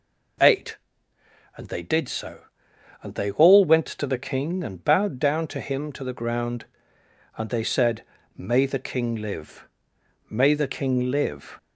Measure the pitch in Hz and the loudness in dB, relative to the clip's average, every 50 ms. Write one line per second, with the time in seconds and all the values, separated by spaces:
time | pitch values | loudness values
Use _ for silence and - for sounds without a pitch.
0 | _ _ _ _ _ _ _ _ 139 147 - - - - - _ _ _ _ _ | _ _ _ _ _ _ _ _ 6 6 6 4 -2 -16 -16 _ _ _ _ _
1 | _ _ _ _ _ _ _ _ _ _ _ - 92 - - 90 87 - 160 160 | _ _ _ _ _ _ _ _ _ _ _ -14 -10 -8 -6 -8 -2 0 0 0
2 | 139 123 - - - 90 85 80 - _ _ _ _ _ _ _ _ - - - | 0 -2 -10 -10 -10 -10 -12 -14 -20 _ _ _ _ _ _ _ _ -20 -20 -12
3 | - - 107 - 101 104 98 - 156 180 196 208 185 147 160 160 160 - - - | -12 -8 -4 -2 -2 -2 4 6 6 8 8 8 8 6 4 4 4 -4 -6 -6
4 | 147 127 135 123 - - 139 131 139 160 180 190 165 107 95 87 _ - 156 185 | -2 -2 -2 -4 -2 -4 -2 -2 -2 -2 -4 -4 -4 -6 -6 -4 _ 2 2 4
5 | 208 196 143 127 160 143 151 160 165 - - - 98 - 135 135 147 151 - - | 2 -2 -2 0 0 0 2 0 -4 -4 -6 -8 -4 -4 -4 -4 -4 -6 -8 -6
6 | 135 127 123 - 117 117 120 120 120 120 120 117 - _ _ _ _ _ _ _ | -6 -6 -6 -4 -4 -2 -2 -2 -2 -2 -4 -6 -8 _ _ _ _ _ _ _
7 | _ _ _ _ _ _ _ - 113 104 120 117 117 - - - 123 120 113 107 | _ _ _ _ _ _ _ -8 -4 -2 -2 -4 -2 -2 0 2 2 2 0 -2
8 | - _ _ _ _ _ _ - 92 104 120 131 139 135 - 131 _ - - 127 | -12 _ _ _ _ _ _ -12 -4 0 2 2 2 2 -2 -6 _ -4 -4 -4
9 | 120 117 117 110 107 107 95 80 78 - - - - _ _ _ _ _ _ _ | -2 -2 -2 -4 -4 -4 -6 -6 -8 -12 -18 -20 -20 _ _ _ _ _ _ _
10 | _ _ _ _ _ _ 107 110 135 147 151 147 147 131 - - 143 131 131 123 | _ _ _ _ _ _ 0 2 2 2 4 2 0 -4 -2 -4 -2 0 0 0
11 | 123 127 127 147 139 95 73 71 - - - - _ _ _ | 0 0 0 0 -2 -2 -4 -8 -14 -18 -20 -20 _ _ _